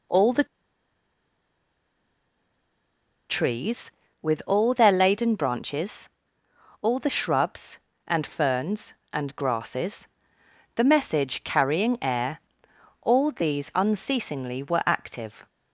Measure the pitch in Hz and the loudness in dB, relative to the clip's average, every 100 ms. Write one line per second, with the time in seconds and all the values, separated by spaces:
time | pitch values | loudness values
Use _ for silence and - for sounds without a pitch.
0 | _ 185 214 254 - _ _ _ _ _ | _ 2 4 2 -2 _ _ _ _ _
1 | _ _ _ _ _ _ _ _ _ _ | _ _ _ _ _ _ _ _ _ _
2 | _ _ _ _ _ _ _ _ _ _ | _ _ _ _ _ _ _ _ _ _
3 | _ _ _ - 147 117 170 240 - _ | _ _ _ -2 -2 -2 -4 -6 -8 _
4 | _ _ 156 156 - 202 226 247 220 185 | _ _ -2 -2 2 2 2 4 4 6
5 | 190 202 233 214 135 123 - 143 190 - | 2 2 0 0 0 -2 -6 -6 -4 -4
6 | - _ _ _ _ _ - - 214 247 | -6 _ _ _ _ _ -20 -4 -2 0
7 | 277 - - 135 156 - - - _ _ | 0 -2 0 0 0 -4 -10 -12 _ _
8 | - 165 151 - 143 127 156 208 - - | -4 -2 -2 0 0 0 -2 -4 -6 -12
9 | _ 151 143 - 139 113 117 127 180 - | _ -4 -4 -2 -2 0 -2 -4 -4 -6
10 | - _ _ _ _ _ _ - 254 302 | -12 _ _ _ _ _ _ 0 4 4
11 | - 151 135 - - 156 135 160 226 247 | 2 -2 -2 -6 -2 2 2 2 0 0
12 | 135 123 123 156 _ _ _ _ - _ | -2 -2 -4 -6 _ _ _ _ -20 _
13 | - 254 294 247 160 143 143 - 208 208 | 2 2 2 0 0 0 -2 0 2 0
14 | - 269 - 139 127 127 143 170 - - | 0 -2 -2 -4 -6 -6 -2 0 0 -2
15 | - - 110 - - _ _ | -4 -10 -10 -12 -20 _ _